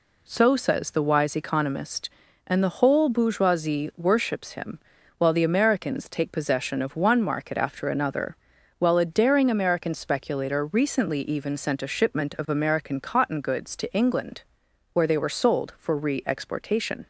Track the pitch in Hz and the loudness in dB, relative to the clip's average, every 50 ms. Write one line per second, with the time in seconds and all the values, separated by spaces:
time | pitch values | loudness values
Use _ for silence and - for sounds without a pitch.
0 | _ _ _ _ _ - - - 233 254 277 247 - - 156 - - - - 156 | _ _ _ _ _ -14 4 6 6 6 6 4 0 -2 -2 -2 -4 -2 -2 -2
1 | 147 147 151 147 147 151 - 156 - - - 156 151 139 139 151 151 - - - | 0 2 2 2 2 0 -2 -6 -6 -2 -2 0 0 0 -4 -6 -8 -8 -10 -10
2 | - - _ _ _ _ _ _ _ - 185 190 190 185 - - - 262 285 302 | -10 -12 _ _ _ _ _ _ _ -2 0 2 2 0 2 4 4 6 6 6
3 | 311 285 226 240 233 226 208 - 190 185 180 165 156 156 151 147 147 151 _ - | 4 2 2 2 0 0 2 2 2 2 2 2 0 -2 -2 -2 -4 -6 _ -2
4 | 170 180 208 233 - - - - - - - - - 107 - - _ _ _ _ | 2 2 2 2 2 -4 -6 -8 -8 -14 -12 -10 -10 -10 -10 -12 _ _ _ _
5 | _ _ _ _ 170 165 160 170 165 160 170 190 214 226 214 185 - 147 - - | _ _ _ _ 2 4 4 4 2 2 4 4 4 4 2 2 -2 -6 -6 -6
6 | - - - - 165 - - 160 147 - 135 127 - - 139 135 131 139 - 160 | -8 -6 -4 -4 -4 -2 -2 -6 0 0 0 0 0 -4 -4 -4 -4 -4 -4 0
7 | 175 214 240 240 214 160 127 117 - - - - - 143 - - - 143 143 143 | 2 2 4 2 2 0 -2 -4 -6 -6 -2 -2 -2 -2 -4 -6 -4 -2 -2 0
8 | 147 139 - - - - - _ _ _ _ _ _ _ _ _ 180 170 170 175 | -2 -2 -2 -4 -6 -6 -8 _ _ _ _ _ _ _ _ _ 2 4 4 4
9 | 175 165 - - 226 254 285 285 269 254 226 208 190 180 175 170 - 170 160 - | 2 2 2 2 4 4 4 4 4 2 2 2 2 0 0 0 -2 -6 -6 -6
10 | - - 143 135 - - 147 139 135 135 143 147 147 151 190 226 277 143 - - | -4 -4 -4 -4 -2 -4 -4 -4 -2 -2 -2 -2 -2 0 0 0 0 0 0 -2
11 | 208 - 156 143 - - 151 143 135 143 143 143 - 151 139 139 135 139 - - | -2 0 -2 -4 -2 -2 -4 -4 -2 -4 -6 -4 -2 -4 -4 -4 -4 -8 0 0
12 | - - - 156 147 147 - - 147 - 147 147 151 156 156 160 - - 139 135 | 0 0 0 -4 -4 -4 -6 -8 -4 -4 -2 0 0 0 0 -2 -2 -4 -8 -6
13 | - - - 247 - - 160 151 135 135 131 123 - - - - - - - 196 | -6 -2 0 0 0 0 -2 -6 -4 -4 -4 -4 -6 -10 -10 -8 -8 -4 0 0
14 | 240 254 226 143 - - - - - _ _ _ _ _ _ _ _ _ _ 175 | 0 2 0 -2 -6 -6 -16 -16 -20 _ _ _ _ _ _ _ _ _ _ 0
15 | 165 156 160 151 139 147 - - - 240 196 135 - - - _ _ - 160 143 | 2 2 2 0 0 -2 -2 2 2 4 4 2 -2 -6 -12 _ _ -2 -2 0
16 | 151 147 139 131 - - 135 - - _ - - - - 214 226 - - - - | 0 -2 -2 -2 -2 -4 -4 -4 -6 _ -8 -8 -4 -2 -2 -2 -2 -4 -8 -8
17 | - | -8